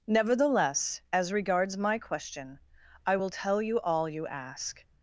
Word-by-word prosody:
Nevertheless, 225 - +3
as 180 0 +2
regards 195 -2 +1
my 210 +2 +1
question 140 -7 -8 0.5
I 190 +1 +4
will 190 -1 -1
tell 195 +3 0
you 225 +2 0
all 160 -2 0
you 155 +1 -6
ask. 130 -2 -8
190 Hz, 145 wpm, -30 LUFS, 160-215 Hz, 0.5 s, I